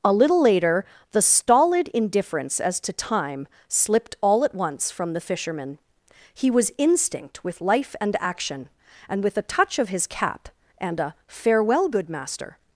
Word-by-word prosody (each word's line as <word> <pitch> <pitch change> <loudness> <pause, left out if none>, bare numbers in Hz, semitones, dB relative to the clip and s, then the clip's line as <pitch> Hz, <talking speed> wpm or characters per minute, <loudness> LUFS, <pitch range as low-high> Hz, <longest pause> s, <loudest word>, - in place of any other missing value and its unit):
A 200 - +4
little 300 - +5
later 185 - +3 0.3
the 215 - +2
stolid 320 - +6
indifference 200 -10 -2
as 180 0 -1
to 200 - -5
time 140 -12 -4 0.2
slipped 225 +2 +2
all 210 +5 +4
at 285 -9 -1
once 165 -8 -2
from 170 -2 -6
the 170 - -5
fisherman. 160 -5 -7 0.6
He 265 - 0
was 245 -2 +3
instinct 325 +4 0
with 180 0 -8
life 220 +9 0
and 205 0 -2
action, 150 -7 -6 0.4
and 195 +1 -4
with 205 0 -2
a 210 - -1
touch 380 0 0
of 260 -7 -1
his 185 -2 -1
cap - - -5 0.3
and 175 -3 -6
a 150 -2 -4
"Farewell 230 - +2
good 195 - -3
Master!" 155 -2 -9
200 Hz, 165 wpm, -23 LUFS, 170-240 Hz, 0.6 s, stolid